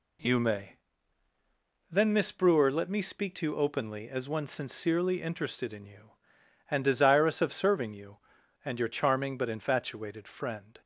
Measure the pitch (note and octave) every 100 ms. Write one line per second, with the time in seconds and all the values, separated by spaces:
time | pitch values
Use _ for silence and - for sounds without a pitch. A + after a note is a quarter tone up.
0 | _ _ A#2+ B2 A#2 G2+ G2 - _ _
1 | _ _ _ _ _ _ _ _ _ E3
2 | G#3+ G#3 - - F3+ D#3+ C#3 C#3+ F3 G#3
3 | F#3 - G3 - D3+ D3 D3 C#3+ A2 G#2+
4 | A2+ C3 C3 D#3 C#3+ - C#3 - E3 E3
5 | F#3 F#3 E3 E3+ C#3+ - A#2 G#2 G2+ G2+
6 | A2 _ _ _ _ _ _ C#3+ C3+ B2
7 | C#3 C#3+ D#3+ - D3+ - G3 F#3+ A2+ G#2
8 | G2+ G2+ _ _ _ _ D3 A#2+ A#2 -
9 | C#3+ C3 C#3 C3 A#2+ A2 - B2+ - G#2+
10 | G#2 G#2 - - C3+ G#2+ G2+ -